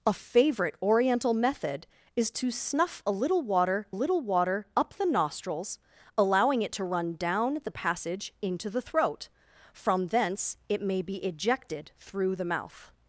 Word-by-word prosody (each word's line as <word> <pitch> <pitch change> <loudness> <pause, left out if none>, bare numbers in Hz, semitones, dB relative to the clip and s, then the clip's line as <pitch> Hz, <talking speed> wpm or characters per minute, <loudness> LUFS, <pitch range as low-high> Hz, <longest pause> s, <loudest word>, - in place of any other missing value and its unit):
A 220 - +5
favorite 240 -2 +3
Oriental 235 +3 +4
method 245 +5 -1 0.3
is 230 -2 +1
to 250 +2 -1
snuff 285 +8 -1
a 205 - +2
little 295 - +1
water 190 -1 +2
little 305 - 0
water 190 -1 +1
up 300 - +2
the 400 - -2
nostrils 350 - -1 0.4
allowing 215 +5 +5
it 205 - -3
to 195 - -3
run 170 -2 -2
down 215 - 0
the 215 - -5
passage 175 +1 -3
into 200 +1 -4
the 250 +5 -2
throat, 320 +5 0 0.5
from 185 -3 0
thence 215 -2 0
it 205 0 0
may 190 -2 -1
be 195 +1 -7
ejected 190 - -2
through 190 -1 -2
the 185 0 -4
mouth. 170 - -5
205 Hz, 155 wpm, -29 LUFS, 185-245 Hz, 0.5 s, A